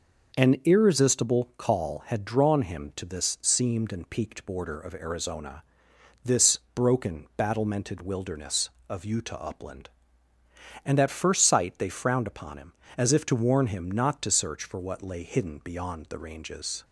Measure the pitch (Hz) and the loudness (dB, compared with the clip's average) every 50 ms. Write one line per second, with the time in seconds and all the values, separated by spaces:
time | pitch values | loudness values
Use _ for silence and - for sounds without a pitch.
0 | _ _ _ _ _ _ - - 131 127 139 135 _ 165 180 208 220 202 160 139 | _ _ _ _ _ _ 2 4 6 6 6 4 _ 6 6 8 8 6 6 6
1 | 135 131 - - 123 113 123 123 123 - _ - - - 110 90 80 73 73 73 | 4 4 4 2 0 0 0 0 0 -4 _ -6 0 0 0 0 0 -4 -6 -8
2 | - - 120 107 98 98 113 131 143 151 156 147 117 85 85 73 73 73 - - | -6 -6 -6 -6 -4 0 2 4 4 6 4 2 0 -2 -6 -10 -10 -10 -10 -12
3 | - 87 92 90 - - - _ - - - - 123 123 117 113 113 104 104 87 | -10 -8 -4 -2 -2 -2 -4 _ 0 2 2 2 2 0 0 0 -2 -4 -6 -8
4 | 85 _ - - 110 - - - - - 95 90 85 82 76 76 - 90 85 78 | -10 _ -4 -4 -4 -4 -6 -14 -10 -6 -6 -6 -6 -6 -8 -10 -10 -12 -12 -10
5 | 80 80 85 82 - 87 82 78 - 65 69 - _ _ _ _ _ _ _ _ | -8 -6 -6 -6 -6 -6 -8 -8 -10 -12 -14 -16 _ _ _ _ _ _ _ _
6 | - - _ _ _ 113 123 117 - - - - _ _ _ - 123 123 127 127 | -20 -20 _ _ _ 0 2 4 6 4 4 2 _ _ _ 2 4 4 4 4
7 | - 98 82 73 71 _ _ - 110 104 110 110 110 107 101 101 98 - 101 - | 0 -4 -6 -6 -12 _ _ -2 0 0 0 0 0 0 -2 -4 -4 -6 -10 -10
8 | 87 95 98 92 95 95 82 73 76 69 - - - - _ _ _ - 107 92 | -6 -6 -6 -6 -6 -8 -8 -10 -8 -4 -4 -4 -4 -4 _ _ _ -10 -10 -8
9 | - 104 110 117 113 - - 60 71 76 73 _ - 76 65 65 - - _ _ | -4 -4 -4 -4 -4 -8 -12 -10 -10 -10 -10 _ -14 -14 -14 -16 -20 -20 _ _
10 | _ _ _ _ _ _ _ _ _ _ _ - - - - - _ - 139 143 | _ _ _ _ _ _ _ _ _ _ _ -20 -20 -20 -20 -8 _ 2 4 4
11 | 139 139 - - - 180 190 - - - 160 113 87 92 - - 104 92 - - | 4 2 2 0 2 2 4 4 4 6 6 4 2 0 -4 -6 -6 -6 -6 -2
12 | - 127 127 131 113 101 - - 90 78 73 71 69 - _ _ _ - - - | 0 0 0 2 -2 -4 -8 -10 -14 -12 -12 -14 -16 -18 _ _ _ -12 -4 0
13 | 123 120 143 151 - - 143 113 113 120 131 135 135 107 98 92 85 92 98 110 | 2 4 4 2 2 2 0 2 4 4 4 4 4 2 -2 -4 -4 -4 -2 0
14 | 123 147 147 - - 107 - - - 80 76 - - - - 95 90 92 92 - | 0 0 -2 -2 -2 0 0 0 0 -2 -8 -8 -10 -10 -8 -8 -6 -8 -8 -8
15 | 98 95 90 87 85 - - 139 104 82 76 71 _ 87 87 87 87 90 85 78 | -8 -8 -8 -8 -10 -2 -2 0 0 0 -10 -10 _ -10 -8 -6 -6 -6 -8 -10
16 | 73 _ 82 76 78 80 80 80 78 - 76 76 76 - - - - _ | -10 _ -10 -10 -10 -12 -12 -12 -12 -12 -12 -10 -8 -10 -10 -10 -12 _